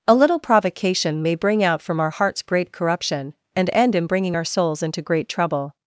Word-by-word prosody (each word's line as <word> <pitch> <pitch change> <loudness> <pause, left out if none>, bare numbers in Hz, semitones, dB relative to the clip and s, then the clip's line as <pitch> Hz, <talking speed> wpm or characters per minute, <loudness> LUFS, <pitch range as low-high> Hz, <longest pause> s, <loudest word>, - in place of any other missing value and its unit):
A 225 - +9
little 300 +6 +5
provocation 185 - +1
may 165 +1 0
bring 205 +4 +1
out 165 -4 +2
from 170 -2 -4
our 155 0 +1
hearts 195 +5 -1
great 180 -2 -2
corruption, 165 -5 -3 0.2
and 185 0 +1
end 235 -1 +4
in 170 -1 0
bringing 185 -1 -1
our 165 0 -2
souls 165 -2 -1
into 165 +1 -4
great 160 0 -2
trouble. 150 -5 -2
175 Hz, 205 wpm, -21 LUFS, 160-195 Hz, 0.2 s, A